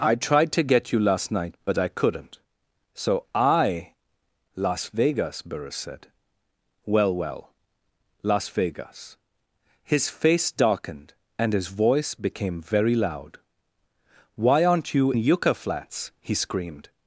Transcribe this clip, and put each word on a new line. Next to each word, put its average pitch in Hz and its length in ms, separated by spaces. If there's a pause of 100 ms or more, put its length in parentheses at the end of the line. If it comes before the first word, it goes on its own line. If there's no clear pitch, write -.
"I 113 120
tried 151 380
to 165 100
get 127 280
you 117 80
last 101 300
night, 87 240 (100)
but 95 140
I 92 100
couldn't, 82 520 (560)
so - 300 (100)
I" 117 580 (600)
"Las 92 340
Vegas," 113 540
Burris 73 320
said. - 320 (800)
"Well, 104 280
well. 76 360 (720)
Las 104 260
Vegas." - 680 (680)
His - 260
face 165 420
darkened 87 640 (240)
and 113 160
his 92 140
voice 113 480
became 92 480
very 107 320
loud. 78 420 (1000)
"Why 131 300
aren't 175 300
you 135 200
Yucca 135 380
Flats?" - 640
he - 140
screamed. 87 560 (160)